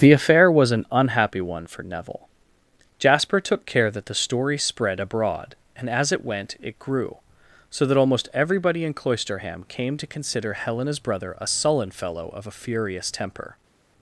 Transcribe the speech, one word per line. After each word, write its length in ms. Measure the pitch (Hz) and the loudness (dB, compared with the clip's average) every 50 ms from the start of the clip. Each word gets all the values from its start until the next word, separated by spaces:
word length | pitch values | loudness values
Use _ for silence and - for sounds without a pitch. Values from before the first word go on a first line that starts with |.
The 120 | 147 143 147 | 10 10 8
affair 360 | 139 - - 160 165 185 180 | 8 6 6 8 8 8 8
was 220 | 160 151 135 120 | 8 6 4 4
an 160 | 120 110 - _ | 2 -2 -2 _
unhappy 500 | 127 123 135 127 113 120 107 104 - 95 | 2 2 2 2 2 2 0 2 0 -6
one 260 | 90 87 85 82 85 | -6 -6 -8 -10 -10
for 160 | - - - - | -12 -14 -14 -12
Neville. 440 | 92 90 82 - - - - - _ _ _ _ _ _ _ _ _ _ _ _ _ _ | -10 -10 -10 -10 -10 -14 -14 -16 _ _ _ _ _ _ _ _ _ _ _ _ _ _
Jasper 420 | _ - 135 139 147 - - - 196 | _ 4 4 4 4 2 -2 -2 -2
took 280 | - - 196 - _ | 0 0 -4 -4 _
care 240 | - - 131 113 107 | -2 0 2 2 2
that 160 | 107 104 - | -2 -6 -10
the 80 | - 104 | -6 -4
story 420 | - - - 127 120 131 143 147 | -4 -4 -2 -2 -2 -2 -2 -2
spread 420 | 139 - - - - 120 101 95 92 | -2 -4 -6 -4 -2 -2 -2 -2 -4
abroad, 540 | 101 95 - 113 110 101 82 80 - - - _ _ _ _ | -6 -4 -2 0 0 0 -2 -4 -10 -16 -20 _ _ _ _
and 100 | - 127 | -10 -8
as 240 | 117 117 123 143 143 | -2 0 0 0 0
it 140 | 190 - - | -2 -2 -2
went 300 | 123 107 98 101 - - - | -6 -6 -6 -6 -10 -14 -14
it 200 | - 120 - _ | -14 -14 -14 _
grew, 380 | - 135 135 131 107 - - - _ _ _ _ _ _ _ - _ _ | -6 -4 -2 -2 -2 -4 -8 -16 _ _ _ _ _ _ _ -20 _ _
so 160 | - - 147 | -2 0 2
that 140 | 131 139 139 | 4 4 4
almost 280 | 135 135 131 120 - - - | 4 4 4 2 0 -2 -2
everybody 500 | 127 147 165 190 196 175 180 165 170 165 | -2 0 2 0 0 2 0 0 0 -4
in 120 | 156 143 | -4 -6
Cloisterham 680 | - - 135 120 110 - - 101 95 101 90 85 85 95 _ | -4 -2 -2 -2 -2 -2 -6 -6 -6 -6 -8 -10 -10 -14 _
came 280 | - - 123 127 147 | -8 -6 -4 -4 -4
to 100 | 147 - | -6 -8
consider 460 | - - 151 143 - - 120 107 110 101 | -10 -10 -10 -8 -6 -6 -4 -4 -4 -6
Helena's 440 | - - 127 113 117 131 147 147 | -6 -6 -4 -4 -4 -4 -4 -6
brother 380 | 139 - 127 104 92 92 92 - - | -4 -4 -4 -4 -4 -4 -10 -10 -8
a 80 | - | -6
sullen 460 | - - - - 151 156 135 107 95 | -4 -4 0 2 2 2 2 0 -4
fellow 380 | - - 95 90 82 82 82 82 - | -6 -8 -8 -6 -6 -8 -10 -10 -12
of 140 | 101 104 | -12 -14
a 100 | 107 - | -14 -16
furious 540 | - - 123 117 113 110 98 92 90 87 - | -12 -8 -4 -4 -2 -2 -4 -6 -6 -6 -8
temper. 460 | - - 101 95 _ - - - - _ _ _ _ _ _ _ _ _ | -6 -6 -8 -8 _ -12 -16 -16 -16 _ _ _ _ _ _ _ _ _